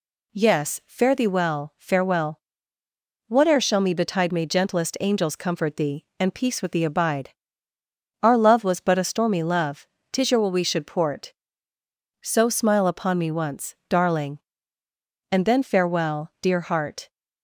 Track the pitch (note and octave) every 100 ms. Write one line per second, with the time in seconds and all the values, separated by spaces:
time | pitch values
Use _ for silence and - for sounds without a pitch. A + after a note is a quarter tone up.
0 | _ _ _ G3 A3 D#3+ D3 - _ -
1 | B3 C4 A3 F#3 E3+ D3 D3 _ - F#3
2 | F#3 F3 D#3 D#3+ _ _ _ _ _ _
3 | _ _ _ A#3+ D#4 C#4+ - G3 G3 F3
4 | F3 G3 F3 E3+ D#3+ F#3 F#3+ F3+ E3 -
5 | G3 G3+ D#3+ - F#3 F3 D#3 - D3 C#3+
6 | _ _ F#3+ - B3+ - F3+ E3+ D#3+ D#3
7 | E3 C#3+ C3+ _ _ _ _ _ _ _
8 | _ _ A3 A#3+ G#3+ A#3 F#3+ F3+ - F#3
9 | F3+ - A3+ F3+ D#3+ F3 D3+ C#3+ _ _
10 | _ - C4 A#3+ G3+ F3+ F3 E3+ D3 -
11 | D#3 C3+ - _ _ _ _ _ _ _
12 | _ _ - A3+ A#3 - G#3+ G#3 F#3 F3
13 | F#3+ F3+ D#3+ D#3+ D3+ C#3 - _ _ F3
14 | F3+ D#3+ C#3+ C#3+ _ _ _ _ _ _
15 | _ _ _ F#3+ F#3 B3+ C4 G3 F3+ F3
16 | D#3+ D3+ D#3 _ F#3 F3+ E3 E3 D3 -
17 | - _ _ _